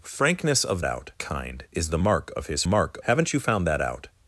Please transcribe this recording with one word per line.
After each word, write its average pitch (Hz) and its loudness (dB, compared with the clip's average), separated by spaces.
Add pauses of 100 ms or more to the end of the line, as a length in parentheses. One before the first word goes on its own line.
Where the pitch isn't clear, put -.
Frankness 151 2
of 90 -2
out 62 -4
kind 64 -8
is 80 -2
the 80 0
mark 90 2
of - -6
his - -2
mark 92 2 (120)
haven't 156 2
you 139 0
found 101 0
that 76 0
out? 60 -6 (200)